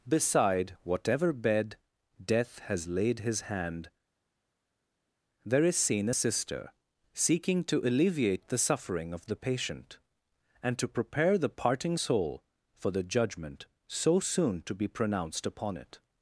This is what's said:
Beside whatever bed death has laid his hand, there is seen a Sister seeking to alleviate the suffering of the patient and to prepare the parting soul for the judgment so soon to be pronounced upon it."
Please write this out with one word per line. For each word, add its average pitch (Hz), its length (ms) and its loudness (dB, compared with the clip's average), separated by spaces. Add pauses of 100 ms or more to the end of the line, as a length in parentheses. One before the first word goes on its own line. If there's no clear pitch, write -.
Beside 107 720 2
whatever 120 500 0
bed 110 440 0 (480)
death 117 360 0
has 87 280 -4
laid 104 320 0
his 107 220 -4
hand, 85 480 -6 (1600)
there 131 180 4
is 175 140 2
seen 104 320 2
a 127 40 0
Sister - 600 -2 (420)
seeking 175 480 2
to 156 180 0
alleviate 127 680 2
the 127 100 -2
suffering 85 560 -2
of 87 120 -10
the 104 100 -4
patient 123 640 -6 (640)
and 123 160 -2
to 120 100 0
prepare 160 480 0
the 151 140 0
parting 165 480 0
soul 92 480 0 (300)
for - 180 -2
the 95 100 0
judgment 90 640 -2 (220)
so 170 320 2
soon 110 420 0
to - 120 -8
be 101 140 -2
pronounced 98 580 -2
upon 101 300 -4
it." - 240 -16 (220)